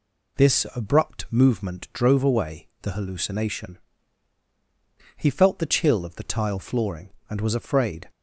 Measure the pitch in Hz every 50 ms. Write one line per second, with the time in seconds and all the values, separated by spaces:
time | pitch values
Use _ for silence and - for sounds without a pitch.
0 | _ _ _ _ _ _ _ - 135 139 - - - - - 127 110 101 139 151
1 | - - - - - - 113 117 131 135 113 - 95 92 90 90 - _ _ -
2 | 120 127 139 135 131 139 127 113 90 78 80 78 - _ _ _ - 101 87 107
3 | 101 92 95 90 - - 95 104 110 107 - - 107 98 90 - _ _ _ _
4 | _ _ _ _ _ _ _ _ _ _ _ _ _ _ _ _ _ _ _ _
5 | - - _ - - 147 - - 185 196 - - 165 - - - - 156 120 95
6 | 85 85 - - - - - 120 107 107 101 98 - - - 120 113 101 85 78
7 | 80 - - - _ _ 110 104 104 113 110 117 - - - 139 123 104 82 82
8 | - - _ _